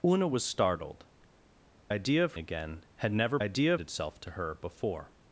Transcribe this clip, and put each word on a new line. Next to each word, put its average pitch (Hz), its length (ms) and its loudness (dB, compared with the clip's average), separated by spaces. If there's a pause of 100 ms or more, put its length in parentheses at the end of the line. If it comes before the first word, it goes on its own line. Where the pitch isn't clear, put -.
Una 185 240 4
was 127 160 0
startled. 85 640 0 (800)
Idea 127 380 2
of 160 120 -6
again 80 480 -6 (120)
had 107 160 0
never 117 260 2
idea 135 420 2
itself 78 420 -8
to - 100 -12
her 82 240 -6
before. 87 560 -6 (200)